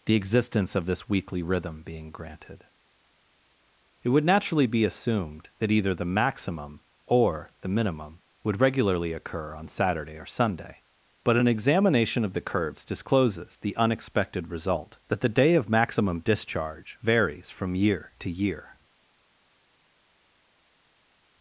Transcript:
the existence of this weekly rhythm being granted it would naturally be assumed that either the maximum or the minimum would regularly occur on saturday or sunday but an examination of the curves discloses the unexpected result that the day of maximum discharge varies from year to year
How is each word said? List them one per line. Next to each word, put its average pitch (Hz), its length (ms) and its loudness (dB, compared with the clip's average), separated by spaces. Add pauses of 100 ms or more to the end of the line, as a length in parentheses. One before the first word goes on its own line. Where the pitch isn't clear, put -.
the 110 100 4
existence 101 600 2
of 87 120 0
this 92 200 -2
weekly 95 360 -2
rhythm 82 400 -4
being 82 260 -12
granted 80 540 -16 (1400)
it 123 80 -2
would 147 160 4
naturally 170 400 2
be 113 180 2
assumed 90 680 -2 (100)
that 110 100 -2
either 101 240 4
the 85 160 -2
maximum 87 720 -2 (240)
or 95 460 2 (100)
the - 60 -8
minimum 85 540 -2 (220)
would 104 160 -2
regularly 101 540 2
occur 78 400 -8
on 78 140 -12
saturday 80 500 -2
or - 80 -14
sunday - 560 -4 (420)
but 117 140 4
an 120 100 4
examination 120 760 4
of 95 80 -4
the 87 80 -2
curves 80 420 -4
discloses 110 760 0
the 101 160 -4
unexpected 113 720 -2
result 85 500 -4 (120)
that 104 120 -2
the 127 80 0
day 135 240 4
of 123 160 2
maximum 107 520 2
discharge 82 840 -2
varies 107 480 2
from 92 240 -4
year 95 420 0
to - 140 -8
year 90 480 -4 (2500)